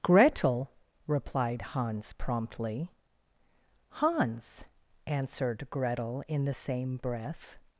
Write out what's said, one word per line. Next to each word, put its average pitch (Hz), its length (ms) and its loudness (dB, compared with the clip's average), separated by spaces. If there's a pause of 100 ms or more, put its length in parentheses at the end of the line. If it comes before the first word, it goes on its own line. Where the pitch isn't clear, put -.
"Gretel," 175 680 6 (360)
replied 127 540 0
Hans 113 520 -4
promptly. 117 760 -2 (1000)
"Hans," 285 760 -2 (400)
answered 131 640 -2
Gretel 123 580 -2
in 143 160 0
the 139 100 0
same 127 460 -4
breath. 120 600 -6 (220)